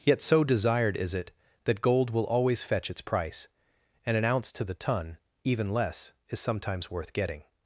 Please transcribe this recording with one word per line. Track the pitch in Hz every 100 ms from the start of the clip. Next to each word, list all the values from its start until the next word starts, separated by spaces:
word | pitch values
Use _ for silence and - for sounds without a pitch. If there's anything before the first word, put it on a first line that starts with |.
Yet | - 135
so | - 160
desired | 147 117 113 117 113 90
is | 92
it | 92 87 _ _ _
that | - 110
gold | 127 127 123
will | 113
always | 110 120 127 120
fetch | - 101 -
its | 90
price, | - 98 80 - - _ _ _ _ _
and | - 113
an |
ounce | 113 127 117
to | -
the | 101
ton | 92 - 107 82 82 _ _
(even | 135 117 101
less) | 113 95 - - _ _
is | -
sometimes | - 110 101 95 -
worth | 87 78
getting. | - 90 76 - _